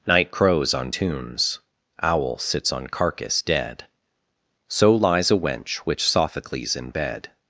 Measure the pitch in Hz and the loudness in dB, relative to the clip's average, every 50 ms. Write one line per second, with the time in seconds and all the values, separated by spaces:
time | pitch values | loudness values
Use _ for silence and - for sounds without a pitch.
0 | _ - 87 90 87 - - - 101 95 90 78 69 - - 65 65 64 - - | _ 4 4 4 4 2 0 2 4 4 4 4 2 0 -2 -4 -4 -6 -4 -2
1 | 98 90 76 67 62 60 60 60 - - - - _ _ _ _ _ _ _ - | -2 -2 -2 -4 -8 -10 -6 -4 -4 -4 -4 -8 _ _ _ _ _ _ _ -4
2 | - 82 85 78 69 64 58 - - - - 73 - - 69 65 65 - - - | 0 0 0 0 0 -2 -4 -6 -6 -4 -4 -2 -2 -4 -4 -4 -8 -10 -2 0
3 | 90 82 - - - - - - - - 82 69 60 58 60 - - _ _ _ | 0 0 0 -4 -6 -4 -4 -4 0 0 0 0 0 -4 -10 -14 -20 _ _ _
4 | _ _ _ _ _ _ _ _ _ _ _ _ _ _ - - 107 107 113 113 | _ _ _ _ _ _ _ _ _ _ _ _ _ _ 2 4 6 6 6 6
5 | 107 92 87 90 90 - 107 95 82 73 64 58 - - - - - 80 73 - | 4 4 4 2 4 2 2 2 2 -2 -4 -4 -8 -10 -10 -6 -4 -4 -2 -2
6 | - - - 90 80 76 - 71 - - - 65 60 58 - 65 62 64 - 78 | -2 0 2 2 0 0 -2 -10 -8 -8 -8 -8 -6 -6 -6 -6 -8 -6 -6 -4
7 | 73 64 57 55 - - _ _ _ | -4 -4 -6 -8 -12 -16 _ _ _